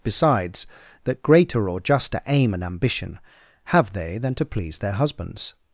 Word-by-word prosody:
Besides, 110 - +2 0.4
that 130 +1 -3
greater 150 - +5
or 90 +1 -4
juster 135 +8 +1
aim 135 -7 +3
and 90 0 -6
ambition 90 -1 -3 0.5
have - - +3
they 85 +6 -6
than 130 +2 -3
to 155 - -1
please 85 -10 -6
their 100 -1 -4
husbands? 145 +8 -4
110 Hz, 155 wpm, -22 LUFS, 90-140 Hz, 0.5 s, greater